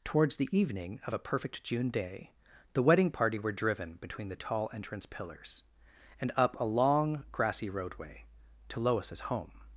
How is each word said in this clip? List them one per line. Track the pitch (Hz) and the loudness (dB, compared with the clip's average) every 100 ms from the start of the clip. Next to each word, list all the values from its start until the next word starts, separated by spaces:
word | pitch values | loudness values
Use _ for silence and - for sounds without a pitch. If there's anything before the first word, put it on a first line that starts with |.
Towards | - 151 156 | 2 4 4
the | - 131 | 2 2
evening | 196 180 98 87 95 - | 2 2 -2 -6 -8 -6
of | |
a | 110 | -6
perfect | - 135 - - | -2 -4 -4 -10
June | - 120 127 | -4 -2 0
day | 113 92 95 - _ _ - _ | -2 -4 -10 -16 _ _ -20 _
the | - | 4
wedding | 127 175 185 | 6 6 4
party | - 113 107 | 2 0 2
were | 107 | -4
driven | 101 110 98 82 | 0 0 0 -4
between | 85 - - 101 | -10 -12 -10 -8
the | |
tall | 90 - 110 110 | -10 -4 -4 -4
entrance | 110 95 104 - | -6 -8 -8 -10
pillars | - 90 76 - - _ _ - - - - | -10 -10 -10 -14 -14 _ _ -20 -20 -20 -6
and | 127 - | -2 4
up | 127 - | 2 4
a | |
long | 117 113 131 147 151 151 - | 0 4 6 6 2 -2 -6
grassy | - 110 - 104 | 0 0 0 -4
roadway | 95 90 - 78 - - - - - - | -4 -6 -8 -14 -14 -20 -20 -20 -20 -10
to | - | -2
Lois's | 117 113 - 85 | 2 2 -2 -10
home. | - 120 80 - - | -4 -6 -6 -16 -20